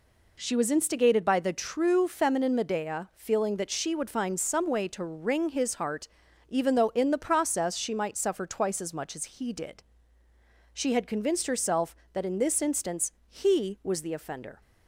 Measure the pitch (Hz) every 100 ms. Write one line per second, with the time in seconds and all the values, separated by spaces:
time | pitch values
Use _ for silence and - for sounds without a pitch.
0 | _ _ _ - - 240 226 302 - 262
1 | 240 220 185 190 180 175 - - 339 359
2 | 370 - 285 269 262 247 196 175 156 156
3 | 180 _ - 220 214 202 190 - 320 320
4 | 247 226 190 185 - 311 349 233 190 -
5 | 170 160 170 294 330 269 247 - 156 151
6 | - _ _ _ _ 262 262 254 220 -
7 | 277 294 - 320 330 185 170 - - 214
8 | 208 - 208 185 185 - 202 190 170 160
9 | 139 160 - - 247 185 156 - _ _
10 | _ _ _ _ _ _ _ - 277 240
11 | 185 214 233 339 - 254 - 165 170 -
12 | _ 190 185 185 277 - 302 285 185 170
13 | - _ _ - 392 359 196 202 190 175
14 | 160 156 - 135 - - _ _